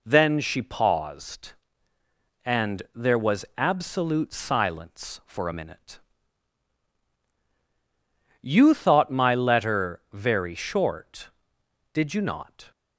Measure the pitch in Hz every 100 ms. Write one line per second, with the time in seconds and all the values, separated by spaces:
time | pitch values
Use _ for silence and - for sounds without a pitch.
0 | 113 147 156 151 - 135 110 - 110 82
1 | 76 73 - - - _ _ _ _ _
2 | _ _ _ _ 123 120 107 95 - 117
3 | 123 120 107 104 - - 147 185 175 -
4 | 165 156 151 - - 127 98 80 82 -
5 | - - _ - 87 82 80 - - -
6 | _ _ _ _ _ _ _ _ _ _
7 | _ _ _ _ _ _ _ _ _ _
8 | _ _ _ _ 131 165 294 311 - 151
9 | - 131 127 123 123 117 110 104 90 85
10 | _ 101 117 104 87 82 - 202 151 80
11 | - - - _ _ _ _ _ _ -
12 | 151 208 196 76 - - - _ _